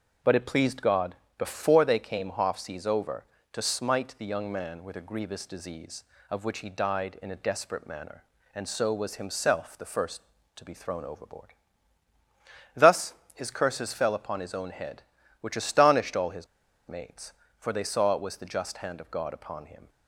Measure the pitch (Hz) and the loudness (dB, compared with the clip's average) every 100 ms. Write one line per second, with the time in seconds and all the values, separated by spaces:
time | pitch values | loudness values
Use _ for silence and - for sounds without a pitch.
0 | _ _ 127 123 127 139 131 131 113 98 | _ _ 4 4 2 2 2 2 2 2
1 | 90 - _ - 95 - - 156 147 113 | 0 -8 _ -8 -8 -2 6 8 8 2
2 | - 104 95 101 95 90 - 92 101 107 | 0 -6 -6 0 -2 -2 -10 -6 -2 -2
3 | 92 62 _ _ _ - - - 123 131 | -2 -10 _ _ _ -4 -4 -2 0 -2
4 | 127 - 104 101 104 98 85 85 95 92 | -2 -12 -6 -6 -4 -6 -8 -10 -12 -14
5 | 87 110 98 95 - 92 87 82 82 - | -8 -8 -6 -8 -10 -12 -12 -14 -14 -16
6 | _ _ _ 101 110 107 104 95 98 98 | _ _ _ -6 -4 -6 -10 -4 -2 0
7 | 95 - 98 90 110 95 - - - 78 | -4 -8 -12 -4 -4 -4 -6 -10 -8 -12
8 | 76 - _ _ _ 101 98 - 110 107 | -12 -18 _ _ _ -12 -8 -2 0 0
9 | 101 - 98 - 151 87 - - - - | -4 -6 -8 -2 2 0 -2 -16 -6 -4
10 | 85 - _ _ _ - - 85 - 87 | -4 -6 _ _ _ -20 -16 -12 -8 -6
11 | 69 76 - - - _ _ _ _ _ | -8 -12 -16 -18 -20 _ _ _ _ _
12 | _ _ _ _ - - - 127 156 180 | _ _ _ _ -20 -20 -18 10 10 10
13 | - - _ - 127 - 135 - 117 - | -6 -12 _ -10 -10 0 0 0 -8 0
14 | 117 104 - 101 90 95 92 - 73 - | 2 2 -4 -6 -6 -8 -8 -10 -12 -12
15 | _ _ _ _ 110 117 - - 147 139 | _ _ _ _ -8 -4 2 8 8 8
16 | - 101 87 87 - _ _ _ - 87 | 2 -2 -2 -6 -16 _ _ _ -12 -12
17 | - - - _ _ _ 120 104 98 120 | -12 -16 -18 _ _ _ -4 -4 -2 2
18 | 101 87 95 - - 98 90 - 95 85 | 4 2 -2 -10 -6 -4 -4 -8 -10 -12
19 | 82 87 80 - - 78 76 76 - _ | -8 -6 -6 -8 -12 -12 -14 -20 -20 _